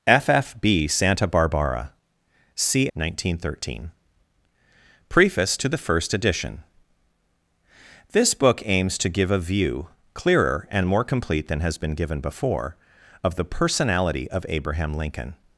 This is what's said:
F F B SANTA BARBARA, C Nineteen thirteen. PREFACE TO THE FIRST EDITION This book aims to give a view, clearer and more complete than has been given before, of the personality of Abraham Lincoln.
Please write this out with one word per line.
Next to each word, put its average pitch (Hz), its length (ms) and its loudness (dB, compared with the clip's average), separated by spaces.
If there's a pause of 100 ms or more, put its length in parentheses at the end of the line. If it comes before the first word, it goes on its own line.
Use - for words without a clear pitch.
F 127 220 6
F 139 300 0
B 92 280 2
SANTA 95 400 2
BARBARA, 73 600 0 (640)
C - 400 0
Nineteen 85 400 -2
thirteen. 76 540 -8 (1200)
PREFACE 175 480 4
TO 131 100 -4
THE 156 80 0
FIRST - 380 0
EDITION 92 500 -2 (1500)
This 233 200 4
book 123 300 4
aims 95 360 2
to 98 100 0
give 92 200 0
a 101 80 2
view, 85 500 -2 (260)
clearer 90 580 2
and 95 160 0
more 101 160 2
complete 101 440 -2
than 76 120 -2
has 82 160 -2
been 78 180 -6
given 78 280 -4
before, 73 560 -4 (440)
of 87 140 -2
the 87 80 -2
personality 90 840 0
of 92 180 -6
Abraham 76 480 -4
Lincoln. 78 380 -8 (240)